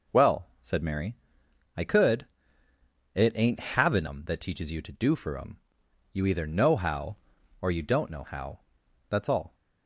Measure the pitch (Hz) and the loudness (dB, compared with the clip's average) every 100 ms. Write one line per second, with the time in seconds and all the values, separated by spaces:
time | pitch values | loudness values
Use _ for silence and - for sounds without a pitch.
0 | _ 123 135 76 - _ - 85 78 76 | _ 6 6 4 -6 _ -4 -2 0 -2
1 | 90 - _ _ _ _ _ - 170 208 | -4 -8 _ _ _ _ _ -8 2 4
2 | 160 120 - _ _ _ _ _ _ _ | 4 2 -4 _ _ _ _ _ _ _
3 | _ 90 113 107 117 113 - - 156 107 | _ 2 2 4 0 0 -2 2 2 2
4 | 76 71 78 82 - 85 78 80 - 71 | -2 -8 -6 -6 -4 -6 -6 -6 -8 -2
5 | 131 156 - 67 - - _ _ _ _ | 0 0 -4 -8 -10 -16 _ _ _ _
6 | _ 95 95 87 78 85 143 127 87 71 | _ -2 0 0 -2 2 2 2 0 -4
7 | 76 - _ _ _ - 92 85 76 131 | -8 -12 _ _ _ -4 -2 -2 0 0
8 | - 76 64 69 69 - _ _ _ _ | 0 -10 -10 -10 -10 -12 _ _ _ _
9 | _ 104 - 117 80 _ _ _ | _ -4 0 -2 -4 _ _ _